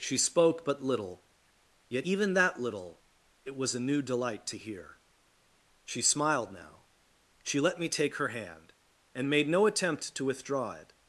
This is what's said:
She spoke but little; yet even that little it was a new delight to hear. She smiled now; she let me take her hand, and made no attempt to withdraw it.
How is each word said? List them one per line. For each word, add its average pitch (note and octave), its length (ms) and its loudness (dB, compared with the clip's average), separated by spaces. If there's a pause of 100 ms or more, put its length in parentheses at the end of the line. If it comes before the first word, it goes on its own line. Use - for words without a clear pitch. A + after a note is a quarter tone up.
She C3+ 160 -2
spoke E3 480 4
but C#3+ 160 -2
little; A2 440 -2 (640)
yet B2+ 200 -4
even G3 280 0
that F#3 280 2
little G2 400 -6 (420)
it C3+ 140 -10
was B2+ 180 -2
a B2 60 -2
new C#3+ 200 0
delight B2 460 -4
to G#2+ 100 -10
hear. G2 440 -14 (840)
She A#2+ 160 -6
smiled C#3+ 500 4
now; E2 360 -18 (580)
she C#3+ 160 0
let F3 180 2
me E3 100 -2
take D3 280 -2
her B2 180 -4
hand, E2+ 380 -12 (420)
and C3 160 -2
made D3 160 4
no F#3 200 4
attempt F3+ 500 -2
to C3+ 80 -4
withdraw C3 480 -2
it. D#2 220 -18 (140)